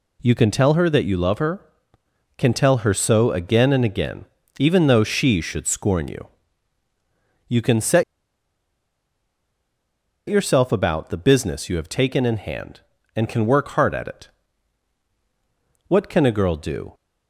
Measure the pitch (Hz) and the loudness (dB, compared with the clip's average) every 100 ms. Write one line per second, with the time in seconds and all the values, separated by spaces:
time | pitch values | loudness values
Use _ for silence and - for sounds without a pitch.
0 | _ _ 120 120 110 - 135 156 175 147 | _ _ 0 2 2 2 2 2 2 0
1 | 90 92 87 107 156 190 _ _ _ _ | 0 -2 -2 -2 -4 -6 _ _ _ _
2 | _ _ _ - 131 113 139 127 110 95 | _ _ _ -2 -2 2 2 2 0 -2
3 | - 110 120 87 87 113 131 135 120 92 | 2 2 2 -2 0 2 4 2 0 -2
4 | 69 50 - _ _ - 139 185 151 117 | -6 -8 -18 _ _ -2 2 4 4 4
5 | 107 - 143 92 - 78 - - 107 90 | 2 0 0 0 -2 -8 -6 -4 -2 -2
6 | 67 - - _ _ _ _ _ _ _ | -4 -12 -16 _ _ _ _ _ _ _
7 | _ _ _ _ _ 120 123 113 - 175 | _ _ _ _ _ -2 2 0 2 0
8 | - _ _ _ _ _ _ _ _ _ | 0 _ _ _ _ _ _ _ _ _
9 | _ _ _ _ _ _ _ _ _ _ | _ _ _ _ _ _ _ _ _ _
10 | _ _ - 202 - 143 127 107 92 80 | _ _ -2 -2 2 2 2 0 0 -2
11 | - 87 135 135 92 71 - 85 76 - | -6 -2 2 2 0 -8 -6 -6 -6 -4
12 | 131 139 120 110 - 62 50 - _ _ | -2 0 -2 -4 -8 -12 -12 -20 _ _
13 | _ - 110 120 107 143 - - 135 65 | _ -6 -4 -2 0 0 0 -2 -2 -2
14 | 57 - - _ _ _ _ _ _ _ | -10 -16 -20 _ _ _ _ _ _ _
15 | _ _ _ _ _ _ _ _ _ 190 | _ _ _ _ _ _ _ _ _ -2
16 | - 185 131 104 92 80 80 62 50 _ | 2 2 2 2 -2 -2 -6 -8 -10 _
17 | _ _ | _ _